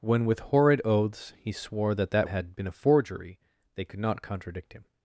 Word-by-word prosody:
When 115 +1 +1
with 115 0 +1
horrid 145 0 +5
oaths 105 0 0
he 110 - -8
swore 105 +1 -3
that 100 -2 -3
that 105 -3 +2
had 90 -1 -6
been 100 0 -7
a 90 - -8
forgery, 95 - +1 0.4
they - - -7
could 100 - -14
not 110 -1 -2
contradict 90 -3 -11
him. - - -21
105 Hz, 200 wpm, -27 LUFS, 95-110 Hz, 0.4 s, horrid